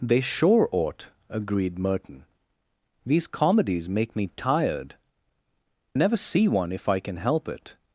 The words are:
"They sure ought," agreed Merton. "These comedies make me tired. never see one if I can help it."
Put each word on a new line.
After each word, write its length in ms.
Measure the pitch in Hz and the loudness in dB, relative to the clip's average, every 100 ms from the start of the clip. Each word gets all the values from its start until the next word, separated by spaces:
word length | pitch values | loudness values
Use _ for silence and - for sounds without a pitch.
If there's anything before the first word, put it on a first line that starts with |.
"They 160 | 117 123 | 2 2
sure 480 | 127 - 170 233 170 | 2 2 4 4 4
ought," 400 | 90 80 - - _ _ | 0 -2 -6 -20 _ _
agreed 480 | 110 101 101 92 87 | -8 -2 0 0 -2
Merton. 480 | 95 95 - 67 67 _ _ _ _ _ _ _ | -2 -2 -4 -20 -20 _ _ _ _ _ _ _
"These 220 | 120 160 - | 0 0 0
comedies 600 | - 156 220 120 87 85 | 0 2 2 2 -2 -2
make 280 | 101 113 | -2 -2
me 160 | 113 98 | -4 -6
tired. 600 | - 123 151 131 73 67 - _ _ _ _ _ _ _ _ _ | -4 -2 0 0 -4 -8 -18 _ _ _ _ _ _ _ _ _
never 220 | 131 185 226 | 0 2 0
see 300 | - 190 214 | 0 2 4
one 240 | 104 87 | 2 0
if 160 | 95 - | -4 0
I 120 | 95 | 0
can 180 | - 87 | -2 -4
help 320 | 107 156 - | -2 -2 -4
it." 280 | - - - _ | -10 -14 -20 _